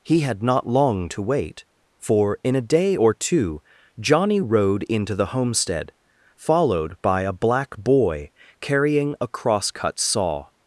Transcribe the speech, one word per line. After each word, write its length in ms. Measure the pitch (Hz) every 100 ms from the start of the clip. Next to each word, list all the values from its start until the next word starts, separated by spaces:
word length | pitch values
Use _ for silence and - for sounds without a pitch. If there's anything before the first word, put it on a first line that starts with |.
He 180 | - 165
had 200 | 139 104
not 260 | 120 127 -
long 420 | 123 143 98 87
to 120 | -
wait, 440 | 101 139 82 - - _ _ _
for 400 | - 107 101 -
in 120 | 127
a 60 | 131
day 340 | 113 160 196 190
or 180 | 110
two 480 | 104 - 170 92 76 _ _ _ -
Johnny 420 | 107 151 208 208
rode 460 | 185 110 98 101
into 320 | - 110 101 101
the 120 | 95
homestead, 640 | 131 123 110 - 82 73 _ _ _ _ _
followed 600 | - 160 151 87 78 92
by 200 | 101 95
a 100 | 95
black 440 | 95 113 123 135 -
boy 520 | 104 135 101 76 73 _ - _
carrying 560 | - 143 147 147 143 147
a 60 | 120
cross 460 | - 123 104 -
cut 260 | - 85 -
saw. 500 | - 113 90 73 69 _